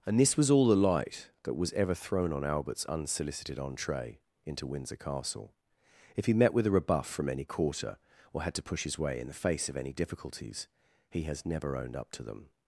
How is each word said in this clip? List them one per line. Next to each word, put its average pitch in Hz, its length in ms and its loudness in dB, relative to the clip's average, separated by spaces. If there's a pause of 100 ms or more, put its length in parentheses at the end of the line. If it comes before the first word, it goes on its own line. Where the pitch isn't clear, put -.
And 107 140 4
this 135 160 6
was 147 140 4
all 139 180 8
the 110 80 8
light 95 540 2 (140)
that 62 100 -4
was 82 200 -2
ever 95 200 2
thrown 90 400 0
on 71 100 -2
Albert's 73 420 -2
unsolicited 76 720 -4
entree 65 600 -4 (260)
into 71 200 -6
Windsor 67 300 -6
Castle. 67 580 -6 (640)
If 107 100 -2
he 117 80 4
met 117 200 6
with 117 120 2
a 107 60 4
rebuff 85 360 4
from 71 240 -4
any 67 160 -4
quarter 69 540 -2 (340)
or 80 100 -2
had 87 120 -4
to - 80 -4
push - 220 -4
his 73 140 -4
way 67 200 0
in 62 80 -6
the 71 80 -10
face 82 340 0
of 67 80 -6
any 67 140 -4
difficulties, 69 760 -6 (420)
he 85 120 -4
has 76 220 -6
never 73 320 -2
owned 64 200 -6
up 62 160 -10
to 62 100 -12
them. 53 260 -12 (180)